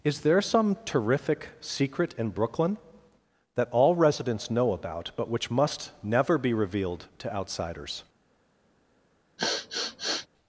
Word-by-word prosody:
Is 150 0 0
there 160 +6 +6
some 205 0 +3
terrific 140 - 0
secret 155 +1 -1
in 115 -1 -2
Brooklyn 115 - 0 0.8
that 120 0 +1
all 130 +8 +7
residents 145 -9 +2
know 120 +2 +3
about - - -7
but - - -4
which 115 0 -2
must 145 +3 +1
never 120 +11 +3
be 130 -4 0
revealed 100 -6 -2
to - - -6
outsiders? - - -6
140 Hz, 115 wpm, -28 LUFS, 115-155 Hz, 0.8 s, all